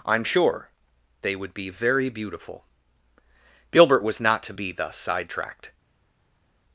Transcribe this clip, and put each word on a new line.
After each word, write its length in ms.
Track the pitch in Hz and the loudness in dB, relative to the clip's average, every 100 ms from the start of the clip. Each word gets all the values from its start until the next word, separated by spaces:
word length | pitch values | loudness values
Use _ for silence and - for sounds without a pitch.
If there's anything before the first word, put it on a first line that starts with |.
I'm 180 | - 113 | 0 0
sure 460 | 110 180 160 87 - _ _ _ _ _ | 2 2 2 0 -12 _ _ _ _ _
they 140 | 101 | -6
would 180 | 98 95 | -6 -8
be 160 | 104 95 | -10 -12
very 400 | 92 117 135 131 | -4 0 0 -2
beautiful." 560 | 110 104 85 - 87 _ _ _ _ _ _ _ _ _ _ _ | -6 -10 -10 -14 -18 _ _ _ _ _ _ _ _ _ _ _
Gilbert 320 | 165 160 131 | 6 8 6
was 160 | 107 104 | 2 0
not 240 | 113 110 | 0 0
to 100 | - | -4
be 200 | 101 98 | -10 -10
thus 240 | 87 78 - | -6 -8 -6
sidetracked. 760 | - 90 85 - - - - _ _ _ _ _ _ _ _ _ _ | -6 -6 -6 -8 -10 -12 -20 _ _ _ _ _ _ _ _ _ _